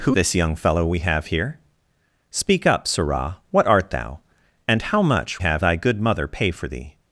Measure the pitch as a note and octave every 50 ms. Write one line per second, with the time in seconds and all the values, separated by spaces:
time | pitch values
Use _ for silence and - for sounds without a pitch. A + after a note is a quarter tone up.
0 | - B3 C4+ F#2+ F2 - - F2+ E2 D#2+ D#2+ - - F#2 D#2+ E2+ E2+ E2 F2+ F2
1 | D#2+ F2 D#2 D#2 - - - D#2+ F#2+ C3+ D#3+ _ _ _ _ _ _ _ _ _
2 | _ _ _ _ _ _ - - - - G3 F3 - F3 A2+ - - - - -
3 | E2 C#2+ C#2+ C2 C2 D2 F#2 - _ _ - G3+ - - G#2+ G2 F2+ - - B1+
4 | A1+ A1+ C#2 - _ _ _ _ _ _ _ _ _ - A2+ A2+ - - - G#3+
5 | G3+ D#3 B2+ E2+ A#1 - - - F2 E2 D#2 D2+ F#2+ F2 E2+ E2 - B2 A2+ G2+
6 | A2 A2+ G#2 D#2 C#2+ C#2+ - - A2 F#2 - - - - - B1 C2 D2 _ _
7 | _ _